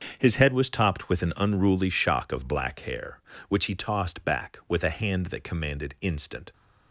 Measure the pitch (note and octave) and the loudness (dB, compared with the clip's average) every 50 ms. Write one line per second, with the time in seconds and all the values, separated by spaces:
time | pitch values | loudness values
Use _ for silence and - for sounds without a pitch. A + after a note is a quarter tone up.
0 | - - - - - B2+ - - C3+ C3+ B2+ B2+ B2+ - - - A2 G2+ F#2 - | -14 -14 -4 4 4 4 6 8 6 6 6 4 2 2 2 2 2 2 2 -2
1 | - - F2+ - F2 E2+ - - G2+ G#2 G#2 F#2+ G2 G2+ F#2+ F#2 F#2+ F#2+ F#2 - | -2 -2 -2 0 0 -2 0 0 0 2 2 4 4 4 4 4 2 0 0 0
2 | - F2+ D2 A#1+ - - - C2 C2 B1+ C#2+ C#2+ B1+ C2+ - - - - B1+ A#1 | 2 2 2 0 -2 -4 -6 -6 -2 -2 -2 -2 -2 -4 -8 -8 -10 -8 -8 -8
3 | - - - - _ - - - - _ G2 G2+ - - G2 - - - G#2+ G2+ | -10 -12 -16 -18 _ -20 -20 -20 -4 _ 0 0 0 0 -2 -4 -2 -2 0 0
4 | F#2+ F2 - - - - D2 A#1+ - - - - _ _ F2 E2 - E2 - - | 0 -2 -4 -4 -2 -2 -2 -2 -4 -12 -16 -20 _ _ 0 0 0 -2 -2 -2
5 | A2+ G2+ F#2+ F#2 F2+ E2 - - - - E2+ E2 D#2+ D2 C#2+ C#2+ D2 C#2+ - _ | -2 -2 0 -2 -2 -4 -6 -8 -6 -6 -6 -4 -4 -4 -4 -6 -8 -8 -8 _
6 | - F#2+ D#2+ C#2+ - - - - - - _ _ _ _ _ _ _ _ | -4 -2 -2 -2 -4 -6 -6 -12 -12 -16 _ _ _ _ _ _ _ _